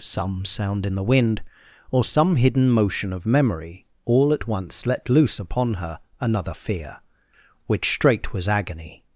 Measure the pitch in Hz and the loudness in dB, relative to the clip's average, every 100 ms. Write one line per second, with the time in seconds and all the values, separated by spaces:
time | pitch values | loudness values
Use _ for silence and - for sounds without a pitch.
0 | - - 92 92 92 - 101 101 98 95 | 0 0 -2 -2 0 0 0 -2 -4 -4
1 | 98 131 117 107 - _ - - - 127 | 2 2 2 -2 -6 _ -20 -20 -4 0
2 | 117 151 170 156 127 123 131 117 104 - | 2 4 2 4 4 4 4 4 2 -2
3 | 101 92 98 135 131 82 82 90 _ _ | -6 -4 0 2 2 -2 -10 -16 _ _
4 | - 123 143 147 - 101 87 - 120 127 | 0 2 2 0 -2 -6 -2 -2 0 -4
5 | - 131 143 - 98 - 120 98 87 78 | 2 2 4 0 -2 -2 -2 -2 -6 -10
6 | _ _ 120 107 87 80 - 92 73 - | _ _ -2 -2 -4 -8 -6 -6 -8 -16
7 | _ _ _ _ _ _ - 107 - - | _ _ _ _ _ _ -4 -2 0 2
8 | 143 110 - 101 87 104 98 80 80 - | 2 2 -2 -4 -2 -2 -4 -12 -14 -20
9 | _ | _